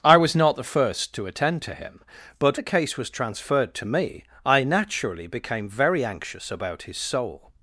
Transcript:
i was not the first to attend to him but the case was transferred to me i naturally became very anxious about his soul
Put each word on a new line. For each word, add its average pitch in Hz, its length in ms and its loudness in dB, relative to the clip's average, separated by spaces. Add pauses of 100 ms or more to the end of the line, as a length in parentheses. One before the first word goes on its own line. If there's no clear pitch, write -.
i 156 140 10
was 165 180 4
not 160 220 6
the 123 80 -8
first - 520 0
to 107 100 -4
attend 147 380 -2
to 90 100 -10
him - 280 -14 (360)
but 143 200 4
the 285 80 -6
case 165 340 0
was 127 140 -6
transferred 123 640 -2
to - 120 -8
me 143 380 -2 (220)
i 143 160 6
naturally 131 640 -2
became 110 420 -6
very 135 360 0
anxious - 480 -8
about 87 320 -8
his - 120 -14
soul 117 540 -6 (120)